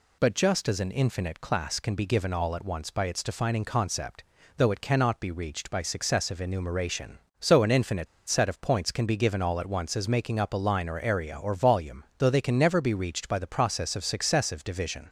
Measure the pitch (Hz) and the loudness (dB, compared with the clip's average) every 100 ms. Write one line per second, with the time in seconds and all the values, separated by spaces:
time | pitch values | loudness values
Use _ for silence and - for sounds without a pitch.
0 | _ _ 127 - 190 185 - 95 95 131 | _ _ 2 4 2 2 0 0 -2 2
1 | 127 - 87 78 - 98 76 - - 98 | 0 0 -4 -6 -2 -2 -2 -4 -2 -2
2 | 101 113 92 90 85 85 98 82 - - | 0 0 2 0 0 -2 -4 -6 -4 -2
3 | 95 85 - - 117 117 104 123 95 - | -2 -2 -6 -2 0 0 0 0 0 -4
4 | 73 - _ _ - - 120 98 - 135 | -8 -12 _ _ -20 2 2 2 0 2
5 | 123 - 98 85 80 - - 95 87 101 | 2 0 -6 -4 -6 -8 -6 -4 -4 -4
6 | - 104 - 87 90 95 87 90 87 - | 0 0 -2 -4 -4 -2 -2 -2 -2 -4
7 | - - _ _ - 156 107 131 - 95 | -8 -18 _ _ 6 6 8 4 2 -2
8 | 80 _ - - 101 - - 117 - - | -4 _ -2 0 0 0 0 0 0 -2
9 | 110 107 113 98 90 87 92 98 85 110 | 0 2 2 2 0 -2 -2 -4 -2 -4
10 | 98 120 - 110 101 101 101 98 85 82 | 0 0 0 -2 -2 0 0 0 -2 -4
11 | 117 98 78 71 101 95 127 104 76 65 | 0 -2 -2 -6 -4 2 4 4 0 -14
12 | - _ 131 135 - 123 165 175 127 101 | -20 _ 2 2 2 4 4 4 0 0
13 | 90 - - 101 90 - 120 - 82 101 | -2 -6 -4 -4 -4 -2 -2 0 -4 -4
14 | - 107 - 156 - 78 - 87 82 69 | -4 -2 0 0 0 -6 -8 -4 -4 -6
15 | 73 | -12